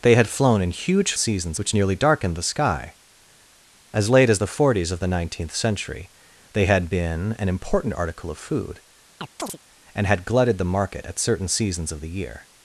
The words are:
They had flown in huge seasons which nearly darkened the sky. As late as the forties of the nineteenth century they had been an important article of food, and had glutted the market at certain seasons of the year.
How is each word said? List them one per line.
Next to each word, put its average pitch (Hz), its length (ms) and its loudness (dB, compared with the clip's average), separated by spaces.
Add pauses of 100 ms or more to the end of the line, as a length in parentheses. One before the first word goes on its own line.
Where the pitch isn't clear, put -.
They 120 140 8
had 113 120 6
flown 120 340 4
in 87 100 0
huge 190 440 0
seasons 87 420 -2
which - 160 -4
nearly 98 220 2
darkened 135 400 2
the 85 80 -6
sky. 92 500 -2 (1000)
As 107 160 2
late 131 200 8
as 98 100 4
the 101 80 0
forties 104 460 0
of 87 80 -6
the 92 80 0
nineteenth 85 460 -4
century 95 560 -4 (420)
they 104 140 2
had 92 220 4
been 87 500 -2
an 101 100 -2
important 98 460 -2
article 82 360 -6
of 76 80 -8
food, - 420 -6 (1120)
and 104 120 -2
had 90 200 0
glutted 120 320 2
the 92 60 -2
market 92 420 -2
at - 120 -10
certain 98 300 -2
seasons 87 420 -4
of 76 120 -10
the 80 80 -10
year. 82 380 -10 (160)